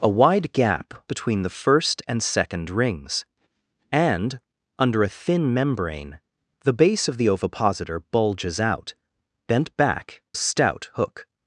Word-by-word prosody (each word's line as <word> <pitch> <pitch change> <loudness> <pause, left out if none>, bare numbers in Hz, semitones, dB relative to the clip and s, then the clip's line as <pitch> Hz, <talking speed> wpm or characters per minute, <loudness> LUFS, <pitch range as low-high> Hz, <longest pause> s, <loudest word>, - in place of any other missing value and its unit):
A 110 - +6
wide 155 - +5
gap 120 -5 0
between 110 -4 -2
the 95 - -2
first 140 - +2
and 115 -2 -3
second 95 -5 -1
rings; 95 - -1 0.7
and, 125 +8 +1 0.4
under 115 -5 +3
a - - +2
thin 165 - 0
membrane, 85 - -2 0.4
the 135 - +3
base 180 - +4
of 140 -6 -3
the 115 -3 +3
ovipositor 85 -3 -1
bulges 100 -5 -1
out, 110 0 -2 0.5
bent - - 0
back - - 0
a - - -63
stout - - +1
hook. - - -4
110 Hz, 135 wpm, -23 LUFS, 95-130 Hz, 0.7 s, A